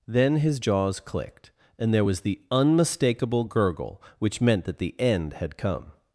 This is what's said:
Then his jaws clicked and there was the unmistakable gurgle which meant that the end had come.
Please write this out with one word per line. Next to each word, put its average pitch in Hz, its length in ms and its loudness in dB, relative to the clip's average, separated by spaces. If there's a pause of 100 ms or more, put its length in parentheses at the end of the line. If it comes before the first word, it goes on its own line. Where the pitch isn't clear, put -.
Then 127 300 2
his 147 220 0
jaws 98 420 0
clicked - 520 -10 (260)
and 113 160 0
there 107 100 4
was 98 180 0
the 101 200 -4 (100)
unmistakable 127 920 2
gurgle 92 600 -2 (160)
which 107 240 -2
meant 113 220 2
that 87 140 -8
the - 200 -6
end 92 360 -2
had - 240 -8
come. 80 340 -6 (240)